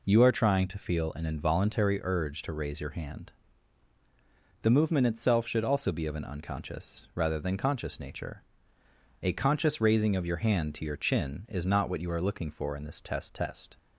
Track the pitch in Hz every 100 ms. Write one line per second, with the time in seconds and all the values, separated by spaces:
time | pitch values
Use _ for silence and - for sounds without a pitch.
0 | - 104 123 - 110 95 92 - - 85
1 | 80 80 80 78 80 85 101 - 104 101
2 | - 92 76 73 - 76 73 73 76 -
3 | 76 - 90 _ _ _ _ _ _ _
4 | _ _ _ _ _ _ 117 131 156 151
5 | 123 113 127 117 - 113 110 139 - 82
6 | 78 73 - 73 - 67 - - - -
7 | - - 80 80 90 95 135 135 78 -
8 | 69 - 87 - _ _ _ _ _ _
9 | _ _ 92 85 139 147 156 - 110 110
10 | 107 95 87 85 110 98 78 - 76 73
11 | - 123 69 76 104 92 90 101 92 85
12 | 87 85 92 - 78 - 73 71 76 -
13 | - 76 - - 85 - - - _